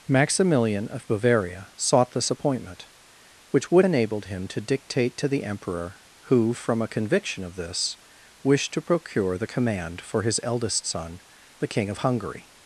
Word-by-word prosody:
Maximilian 130 Hz, -, +4 dB
of 135 Hz, -2 st, -11 dB
Bavaria 100 Hz, -5 st, +1 dB
sought 125 Hz, 0 st, +4 dB
this 125 Hz, -3 st, 0 dB
appointment, 120 Hz, -11 st, -3 dB, 0.6 s
which -, -, +1 dB
would 185 Hz, +2 st, +9 dB
enabled 110 Hz, -, +1 dB
him 95 Hz, -1 st, -8 dB
to -, -, -6 dB
dictate 125 Hz, +1 st, -1 dB
to 145 Hz, -, 0 dB
the 140 Hz, 0 st, -1 dB
Emperor, 95 Hz, -3 st, -7 dB, 0.2 s
who, 120 Hz, -3 st, +4 dB
from 120 Hz, -1 st, -1 dB
a 110 Hz, -, -2 dB
conviction 110 Hz, -, -1 dB
of 90 Hz, 0 st, -12 dB
this, 90 Hz, -1 st, -2 dB, 0.5 s
wished 140 Hz, +1 st, +3 dB
to 160 Hz, -, -2 dB
procure 150 Hz, -, 0 dB
the 110 Hz, -, -4 dB
command 90 Hz, -9 st, -2 dB
for 110 Hz, -, -2 dB
his 115 Hz, -3 st, +2 dB
eldest 120 Hz, -3 st, 0 dB
son, 85 Hz, +3 st, -5 dB, 0.4 s
the -, -, -3 dB
King 100 Hz, -, -2 dB
of 105 Hz, -, -6 dB
Hungary. 125 Hz, -5 st, -3 dB
115 Hz, 160 wpm, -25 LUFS, 95-130 Hz, 0.6 s, would